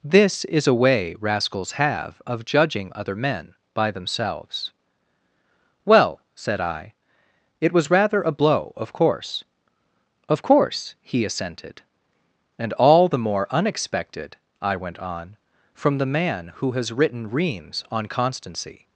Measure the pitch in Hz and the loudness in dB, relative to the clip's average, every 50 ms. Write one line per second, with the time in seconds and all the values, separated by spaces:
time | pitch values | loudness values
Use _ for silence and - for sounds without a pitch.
0 | - 143 160 196 208 190 - - - - 170 156 - 143 127 117 127 131 131 110 | -2 6 6 6 6 6 0 -4 -6 -2 -2 2 4 4 4 4 4 4 4 2
1 | 90 82 80 - 107 104 104 104 - - - 98 90 - - - 143 147 120 87 | 0 -4 -8 -6 -2 -2 -2 0 -2 -4 -4 -6 -8 -8 -2 -2 -2 0 0 -4
2 | 78 - - _ - - 123 113 117 - - 143 160 156 - 104 95 92 98 104 | -6 -10 -12 _ -8 -8 -8 -8 -6 0 2 2 2 2 0 -8 -8 -8 -10 -8
3 | 104 - 98 104 127 139 123 85 78 - _ _ _ _ _ 110 110 107 92 95 | -8 -6 -6 -4 -4 -4 -4 -6 -8 -14 _ _ _ _ _ -2 -2 -2 -2 -6
4 | 90 - - - 113 98 82 76 82 _ - - - - _ _ _ _ _ _ | -8 -6 -4 -4 -4 -4 -4 -6 -10 _ -12 -12 -12 -12 _ _ _ _ _ _
5 | _ _ _ _ _ _ _ _ _ _ _ _ _ _ _ _ _ 190 220 208 | _ _ _ _ _ _ _ _ _ _ _ _ _ _ _ _ _ 6 6 6
6 | 139 87 73 _ _ _ _ - - 117 107 95 87 85 80 78 87 107 _ _ | 6 4 -2 _ _ _ _ -8 -6 -4 -4 -2 -4 -4 -6 -8 -12 -16 _ _
7 | _ _ _ _ _ _ _ _ _ _ _ _ 156 165 170 175 151 147 175 185 | _ _ _ _ _ _ _ _ _ _ _ _ -2 2 2 2 2 4 2 4
8 | 208 208 - 202 - 165 147 - 143 156 143 98 71 - - - - - - - | 4 2 0 0 0 -2 0 2 2 4 4 2 0 -6 -8 -10 -10 -10 0 2
9 | 170 151 - - - - - - - _ _ _ _ _ _ _ _ _ _ _ | 2 2 2 -2 -6 -10 -12 -12 -12 _ _ _ _ _ _ _ _ _ _ _
10 | _ _ _ _ _ - 151 - - - 269 294 - - - - - - - _ | _ _ _ _ _ -2 -2 -2 4 4 6 6 6 2 -2 -10 -12 -12 -18 _
11 | _ - - 123 110 95 - - 98 90 82 - - 78 - - _ _ _ _ | _ -4 -2 -2 -2 -2 -4 -6 -6 -8 -8 -12 -16 -18 -18 -20 _ _ _ _
12 | _ _ _ _ _ _ _ _ _ _ _ - 120 110 - - 120 143 156 170 | _ _ _ _ _ _ _ _ _ _ _ -6 -6 -6 0 4 6 8 8 8
13 | 180 175 - 127 113 110 101 98 98 - - 151 196 113 - - - - - 87 | 6 4 2 0 0 0 0 0 -2 0 0 0 0 0 -4 -6 -8 -4 -6 -6
14 | 82 _ - 82 73 73 - _ _ _ _ _ - 101 98 90 90 90 85 - | -6 _ -10 -12 -12 -12 -14 _ _ _ _ _ -2 -2 -2 -2 -4 -8 -10 -10
15 | 92 90 87 85 85 92 107 _ _ _ _ _ _ _ _ - - 147 143 135 | -10 -8 -8 -8 -10 -14 -18 _ _ _ _ _ _ _ _ -2 0 0 2 2
16 | 139 131 139 156 175 175 113 90 85 85 - - 139 131 117 127 120 110 117 120 | 0 0 0 0 0 -2 -4 -4 -8 -12 -10 -4 -4 -2 -2 -2 -4 -4 0 2
17 | 151 160 123 117 117 101 110 143 185 175 117 87 76 76 - - - _ 113 110 | 0 2 0 -6 -8 -4 -4 -2 -2 -2 -4 -6 -12 -12 -14 -14 -10 _ -6 -6
18 | 107 104 - - 123 131 127 - - 92 82 - - - - - _ _ _ | -6 -4 -2 -2 -2 -2 -2 -6 -14 -12 -12 -12 -12 -14 -16 -18 _ _ _